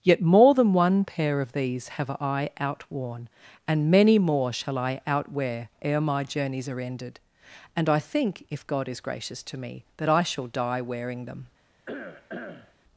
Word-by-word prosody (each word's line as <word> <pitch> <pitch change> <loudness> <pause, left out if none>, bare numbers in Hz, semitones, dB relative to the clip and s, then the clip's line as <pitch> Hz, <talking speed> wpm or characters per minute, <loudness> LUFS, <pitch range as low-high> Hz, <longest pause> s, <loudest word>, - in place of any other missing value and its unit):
Yet 175 -2 +6
more 205 +11 +8
than 240 -7 +5
one 185 +2 +4
pair 150 -6 -2
of 130 -3 -6
these 125 -2 -4
have 145 -3 -6
I 140 +1 -3
outworn, 130 -4 -7 0.4
and 155 0 +1
many 210 +4 +8
more 145 -10 +1
shall 130 +3 -4
I 130 +1 -3
outwear 135 -5 -3
ere 145 +1 -1
my 140 -2 -1
journeys 135 -2 -5
are 125 -2 -6
ended. 125 0 -10 0.6
And 165 -1 -1
I 150 -1 +4
think, 230 - -4
if 145 -2 -10
God 135 -3 -4
is 125 - -8
gracious - - -8
to - - -11
me, 65 +1 -12
that 155 0 -2
I 155 +2 +5
shall 145 -6 -4
die 125 +1 -3
wearing 125 0 -8
them. 125 0 -14
140 Hz, 165 wpm, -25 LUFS, 125-155 Hz, 0.6 s, more